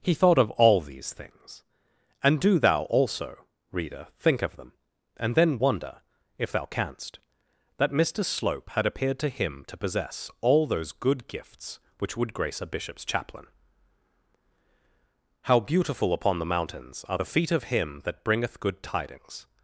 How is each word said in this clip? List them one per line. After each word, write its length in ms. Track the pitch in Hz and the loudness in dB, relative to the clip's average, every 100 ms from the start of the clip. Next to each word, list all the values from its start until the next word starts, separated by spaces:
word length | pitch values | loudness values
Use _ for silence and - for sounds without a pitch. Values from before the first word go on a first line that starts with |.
He 120 | - | 0
thought 240 | 156 185 151 | 4 6 6
of 100 | 110 | 4
all 300 | - 117 98 | 8 8 8
these 320 | 76 67 - | 2 -12 -12
things; 480 | - - _ - - _ _ _ _ _ _ | -14 -18 _ -20 -20 _ _ _ _ _ _
and 180 | 139 147 | 2 4
do 160 | 185 180 | 4 6
thou 280 | 113 76 | 6 4
also, 600 | - 127 131 - - - _ _ _ | 2 2 2 -2 -10 -12 _ _ _
reader, 360 | 90 78 69 80 _ | -6 -4 -8 -14 _
think 240 | 165 131 | 0 0
of 140 | 87 | -4
them, 180 | - 64 _ _ _ _ | -6 -20 _ _ _ _
and 200 | - 113 | -6 0
then 240 | 120 170 123 | 2 2 2
wonder, 400 | 135 98 71 - _ _ _ - | 0 0 -6 -14 _ _ _ -8
if 160 | 117 | -4
thou 140 | 92 71 | -4 -4
canst, 520 | - 87 - - - _ _ _ _ _ _ | -4 -4 -6 -16 -18 _ _ _ _ _ _
that 120 | 147 | 0
Mister 320 | 143 165 - | 2 0 -2
Slope 460 | 190 - 101 71 - | -4 -2 -2 -2 -4
had 160 | - 104 | -2 -2
appeared 320 | - 135 135 | -2 -4 -2
to 100 | 147 | -4
him 360 | - 87 69 - | -2 -4 -4 -14
to 120 | - | -6
possess 520 | 98 95 76 - - _ | -4 -4 -4 -10 -14 _
all 280 | 120 151 147 | 2 4 2
those 240 | 90 78 | -2 -4
good 340 | - 127 139 - | -2 0 0 -4
gifts 540 | - - - - - _ _ | -12 -12 -18 -16 -16 _ _
which 180 | 101 - | -6 -2
would 160 | 117 | -4
grace 300 | - 78 - | -2 -4 -4
a 60 | 87 | -8
bishop's 360 | 82 - - | -8 -8 -10
chaplain. 440 | - 101 - - - _ _ _ _ _ _ _ _ _ _ _ _ _ _ _ _ _ _ _ | -4 -4 -4 -16 -20 _ _ _ _ _ _ _ _ _ _ _ _ _ _ _ _ _ _ _
'How 180 | - 123 | 2 2
beautiful 540 | 101 175 170 - 98 | 4 0 0 0 0
upon 240 | 87 104 87 | 2 0 0
the 160 | 85 | -2
mountains 500 | 87 82 67 62 - - | -2 -2 -8 -14 -16 -6
are 100 | |
the 80 | 92 | -4
feet 300 | 92 156 170 | -2 -2 0
of 120 | 165 | -2
him 360 | - 117 78 71 | -2 -2 -2 -6
that 220 | - - | -8 -6
bringeth 340 | - 110 117 - | -2 0 -2 -2
good 240 | 101 92 | -4 -4
tidings.' 640 | - 87 73 69 - - - _ | -6 -6 -6 -14 -18 -20 -20 _